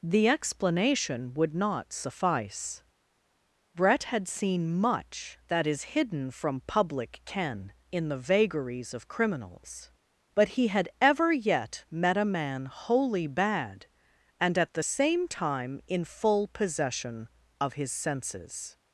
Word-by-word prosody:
The 210 +6 +5
explanation 185 - +1
would 160 0 +1
not 200 +3 -2
suffice. 150 - -2 0.9
Brett 195 +10 +5
had 225 -5 -2
seen 175 -3 -1
much 225 +8 -1
that 170 -3 +1
is 150 - -3
hidden 160 - -1
from 135 0 -4
public 145 - -1
ken 120 - -5 0.2
in 170 -4 -2
the 140 - -3
vagaries 135 - +1
of 120 -3 -10
criminals, 145 - -4 0.4
but 210 0 +6
he 245 +3 +2
had 195 -5 +1
ever 295 +6 +7
yet 240 -10 0
met 180 +3 +2
a 205 - +3
man 145 -9 -2
wholly 235 - 0
bad, 150 - -1 0.5
and 180 +1 +2
at 170 -2 +2
the 160 - -1
same 330 - +2
time 140 - -3
in 180 -1 -2
full 205 +3 +1
possession 130 - -3 0.3
of 140 -2 -1
his 140 -4 -4
senses. 130 - -5
175 Hz, 130 wpm, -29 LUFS, 135-210 Hz, 0.9 s, ever